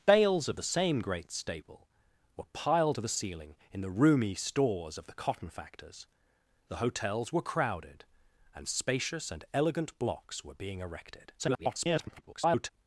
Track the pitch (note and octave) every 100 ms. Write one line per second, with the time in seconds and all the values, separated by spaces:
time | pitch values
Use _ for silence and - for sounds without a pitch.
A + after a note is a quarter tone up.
0 | - G#3 G3+ F#3 C#3 - - E3+ F#3 C#3
1 | G2+ F2 - - - E2 - D#2 _ _
2 | _ _ _ - - - D3 E3 D#3 B2
3 | A2 - G2+ E2 D2+ - _ G2 F#2+ F#2
4 | D3+ C#3+ G#2+ F2+ - - C3+ F#2 D#2+ E2
5 | - - - B2 E2+ - D#2 - D#2 -
6 | - _ _ _ _ _ _ - A#2 -
7 | G#2+ A2 A#2 E3+ - E3 B2+ F2+ D2+ D2
8 | - _ _ _ _ D2+ D#2 - - C3
9 | - E3 - D#2+ - C3+ D#3+ E3 D#3+ _
10 | A#2 D#2+ - - D2 C#2 F#2+ F#2+ F2+ E2
11 | - - - _ C#3+ B2+ B2+ - E3+ D#3+
12 | - - - - E3 E3+ - _